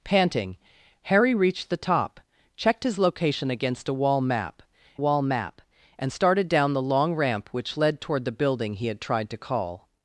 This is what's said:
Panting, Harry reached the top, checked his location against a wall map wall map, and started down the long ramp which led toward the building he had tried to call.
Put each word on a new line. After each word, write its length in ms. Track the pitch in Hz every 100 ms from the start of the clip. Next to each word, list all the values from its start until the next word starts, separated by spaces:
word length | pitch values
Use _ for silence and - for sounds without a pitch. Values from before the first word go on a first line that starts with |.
Panting, 540 | - 196 180 127 95 92 _ _ _ _
Harry 320 | - 196 247
reached 340 | 233 185 185 -
the 80 | 170
top, 420 | - 170 95 - _ _ _
checked 280 | - 220 233
his 140 | 262 196
location 540 | 180 - 160 135 135
against 360 | 123 131 127 -
a 60 |
wall 280 | 135 139 139
map 420 | 127 117 90 _ _ _ _ -
wall 260 | 147 147
map, 400 | 139 127 92 - _ _ _ -
and 120 | 135
started 380 | - 185 190 175
down 240 | 165 143
the 80 | 139
long 320 | 131 135 156
ramp 340 | 160 139 104 -
which 260 | 123 - 147
led 240 | 151 151
toward 240 | - 143
the 60 | 123
building 440 | 113 143 127 107
he 120 | 101 117
had 140 | 104
tried 300 | - 117 107
to 80 | 113
call. 500 | - 123 87 87 _ _